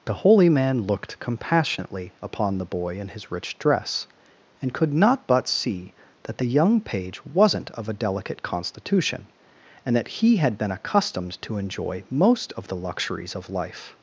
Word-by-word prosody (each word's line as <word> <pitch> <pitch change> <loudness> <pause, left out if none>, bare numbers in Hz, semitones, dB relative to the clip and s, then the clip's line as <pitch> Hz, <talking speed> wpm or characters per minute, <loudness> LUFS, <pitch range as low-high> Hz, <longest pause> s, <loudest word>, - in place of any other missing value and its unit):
The - - -2
holy 195 -3 +8
man 130 - +2
looked 100 -2 -3
compassionately 120 - -1
upon 100 -1 -2
the 95 - -4
boy 90 +1 -5
in 100 -1 -8
his 105 0 -13
rich - - -6
dress, - - +1 0.5
and 130 -2 -3
could 155 0 +1
not 215 - +4
but 125 0 +3
see 90 -2 -1 0.3
that - - -9
the 130 - -1
young 160 - +4
page 95 - -7
wasn't 200 +7 +3
of 115 -2 -9
a 110 - -3
delicate 100 -3 -4
constitution 160 - -2 0.5
and 120 - +1
that 120 - +1
he 230 +1 +4
had 130 - +1
been 105 -2 -2
accustomed 95 - -1
to 110 - -6
enjoy 95 -1 -5
most 200 - +3
of - - -11
the 95 - -5
luxuries 90 -1 -5
of - - -9
life. - - -7
115 Hz, 170 wpm, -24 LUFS, -, 0.5 s, holy